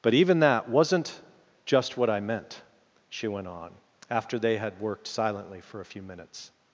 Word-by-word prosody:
"But 115 0 +4
even 180 +3 +6
that 130 -6 +4
wasn't 160 +5 +2 0.4
just 130 -1 +2
what 120 -2 +2
I 105 -2 0
meant," 105 -1 -7 0.5
she 110 - -6
went 100 -3 -7
on, 85 -1 -14 0.4
after 115 +1 -3
they 115 -1 +1
had 105 -3 -7
worked 105 -2 -6
silently 100 -4 -4
for 100 +3 -15
a - - -15
few 100 - -15
minutes. 90 -3 -16
110 Hz, 180 wpm, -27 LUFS, 100-125 Hz, 0.5 s, even